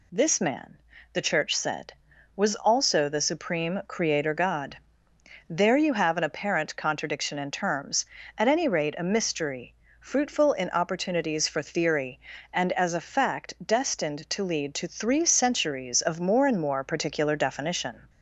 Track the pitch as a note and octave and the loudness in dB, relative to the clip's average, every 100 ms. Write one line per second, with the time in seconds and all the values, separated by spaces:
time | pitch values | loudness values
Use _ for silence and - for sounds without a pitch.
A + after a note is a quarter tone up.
0 | _ F3+ D#4 - E3 A#2+ - - _ - | _ 0 2 2 0 -2 -12 -20 _ -20
1 | - F3+ - D#3 C#3 - D3 D#2+ C2+ - | -6 -4 2 0 2 -2 -2 -4 -10 -20
2 | _ - _ - G#3 G#3 G#3+ A#3+ C4+ E3 | _ -20 _ 0 0 2 4 4 4 2
3 | D3 D3 - D#3+ - E3+ E3 F#3+ - - | 2 0 -2 -4 -4 -2 -2 -4 -8 -2
4 | E3 D3 D3 D#3 F3+ D#3 C#3 - _ _ | 2 2 2 0 0 0 -6 -12 _ _
5 | _ _ - - _ E3 G#3 C4+ D#4 G#3+ | _ _ -20 -20 _ 4 6 6 4 4
6 | E3+ E3 D#3 - G3+ F3 D3+ - D#3+ D3+ | 2 2 -2 -2 0 0 -2 -2 -2 0
7 | D3+ D3+ - D3 C#3+ - G3 C#3 - F3 | -4 -4 -4 -6 -6 -4 -2 -2 -2 -6
8 | - - - - A3 D#4 D#4 E3+ D3 - | -6 -18 -18 0 2 4 2 2 0 -2
9 | F3 A3 - - D3+ B2+ B2 _ _ _ | 0 0 0 -4 -6 -6 -12 _ _ _
10 | - C4 C#4+ - D4 A#3+ F3+ F3 F3+ F#3 | -4 -2 0 4 4 4 0 0 0 -2
11 | - F3 D#3+ D#3 - D#3 C#3+ E3+ E3+ D#3 | -2 -2 -2 -2 -2 -2 -2 0 2 2
12 | C3 B2 - - - F3+ F3+ - F3+ E3+ | -2 -12 -20 -20 -6 0 0 2 0 -2
13 | - - A#3+ C#3+ - - E3+ A3+ C4+ - | -2 0 0 -2 -8 -14 0 0 0 -4
14 | D#3 D3 D#3+ - F#3+ D#3+ C#3+ - F3+ - | -4 -4 -6 -4 -2 -2 -2 -6 -8 -4
15 | G#3+ C#4+ E4+ - B3 B3 D#3+ C3 B2+ A#2+ | 0 2 2 2 2 0 -2 -4 -2 0
16 | - E3 F3+ A#3 C#4 G3+ D3 C3+ C3 D#3+ | 0 0 2 4 4 2 0 -2 -2 -2
17 | D#3 - D3+ D3+ C#3 - D3 F3 C3 A2 | -2 0 0 2 0 0 -4 -4 -6 -10
18 | - _ | -20 _